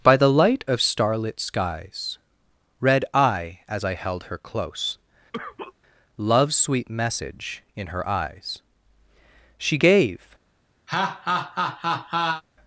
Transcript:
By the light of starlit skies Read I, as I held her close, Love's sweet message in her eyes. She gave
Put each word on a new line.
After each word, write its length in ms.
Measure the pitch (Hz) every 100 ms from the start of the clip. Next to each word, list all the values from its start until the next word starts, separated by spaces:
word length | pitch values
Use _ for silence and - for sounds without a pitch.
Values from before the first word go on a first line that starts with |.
By 140 | 131 135
the 140 | 139
light 320 | 139 185 262
of 160 | - 123
starlit 600 | - - 107 110 110 -
skies 760 | - 110 90 80 92 - - - _ _ _ _ _ _
Read 240 | 127 135 -
I, 460 | 135 135 95 85 95 -
as 140 | 104
I 120 | 95
held 300 | 92 95 90
her 140 | - 87
close, 580 | - 117 80 - - - _ _ _ - - - - _ _ _ _ -
Love's 380 | 107 117 147 -
sweet 340 | - 131 -
message 720 | 113 117 - 69 - - - _ -
in 120 | 90
her 200 | 90 90
eyes. 500 | 98 80 90 - - _ _ _ _ _ _ _ _ _ _
She 180 | -
gave 540 | 151 165 202 123 87 _ _ _ _ _ _ - 170 190 - - 175 165 - 165 - 170 147 - 170 165 156 _ _